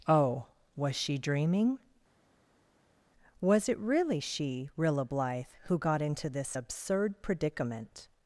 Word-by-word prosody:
Oh, 135 -6 +5 0.3
was 140 -1 -1
she 140 +1 0
dreaming? 170 - +2 1.6
Was 205 +4 +5
it 240 - +1
really 275 - +2
she, 135 -2 -3
Rilla 155 -4 +2
Blythe, 125 -1 -2 0.2
who 180 - +3
got 155 -2 +1
into 150 +1 -2
this 135 -1 -4
absurd 195 - -2
predicament? 150 - -4
150 Hz, 115 wpm, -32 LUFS, 135-195 Hz, 1.6 s, Oh